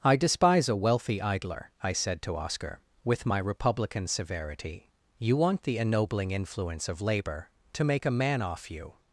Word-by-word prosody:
"I 135 0 +8
despise 175 +1 +6
a 120 - +2
wealthy 115 0 +1
idler," 100 -2 -4
I - - 0
said - - -1
to - - -4
Oscar, - - -5 0.2
with 120 0 0
my 100 - +2
republican 105 0 -1
severity. 80 -3 -5 0.3
"You 120 +3 +3
want 175 +5 +3
the 125 -5 -1
ennobling 110 -3 +1
influence 95 -4 -4
of 90 -4 -6
labor 100 -6 -2 0.2
to 155 - -1
make 145 -3 +1
a - - +4
man 130 +2 +2
off 90 -7 -6
you. - - -12
110 Hz, 170 wpm, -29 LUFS, 95-130 Hz, 0.3 s, I